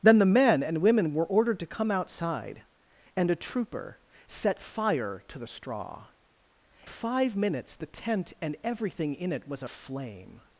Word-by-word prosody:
Then 220 0 +11
the 200 - +7
men 230 - +7
and 160 0 -1
women 205 -4 +5
were 160 +2 +2
ordered 215 +2 +3
to 170 - -6
come 220 +6 -1
outside, 170 -3 -3 0.5
and 180 -2 +2
a 175 - +4
trooper 240 +7 -5 0.3
set - - 0
fire 135 - -2
to - - -12
the - - -10
straw. - - -9 0.8
Five 250 -1 -1
minutes 205 0 -1
the 160 - -9
tent 190 +3 -3
and 150 -2 -3
everything 210 -10 -3
in 180 +5 -4
it - - -5
was 140 -2 -7
a 125 - -6
flame. 120 -9 -11
180 Hz, 165 wpm, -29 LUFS, 155-220 Hz, 0.8 s, Then